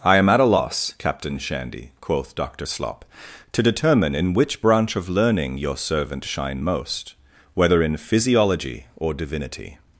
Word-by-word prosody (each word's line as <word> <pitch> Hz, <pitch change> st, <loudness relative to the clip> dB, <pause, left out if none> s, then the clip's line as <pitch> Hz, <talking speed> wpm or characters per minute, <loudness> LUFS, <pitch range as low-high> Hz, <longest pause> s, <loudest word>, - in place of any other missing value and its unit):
I 95 Hz, -, +7 dB
am 95 Hz, 0 st, +6 dB
at 120 Hz, -, +6 dB
a 135 Hz, -, +7 dB
loss, 105 Hz, -6 st, +1 dB
Captain 70 Hz, -2 st, -4 dB
Shandy, 65 Hz, -2 st, -7 dB
quoth -, -, -3 dB
Doctor -, -, -7 dB
Slop, -, -, -6 dB, 0.5 s
to 120 Hz, -, +1 dB
determine 115 Hz, -, +3 dB
in 90 Hz, +4 st, 0 dB
which 140 Hz, +8 st, +1 dB
branch 110 Hz, 0 st, +4 dB
of 95 Hz, -4 st, -5 dB
learning 90 Hz, -, +1 dB
your 70 Hz, -2 st, -4 dB
servant 70 Hz, -2 st, -3 dB
shine 70 Hz, -1 st, -5 dB
most, -, -, -4 dB, 0.4 s
whether 90 Hz, -1 st, +5 dB
in 75 Hz, -1 st, -1 dB
physiology 105 Hz, -, +1 dB
or 80 Hz, -1 st, -3 dB
divinity. 75 Hz, -3 st, -8 dB
90 Hz, 155 wpm, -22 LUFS, 70-110 Hz, 0.5 s, I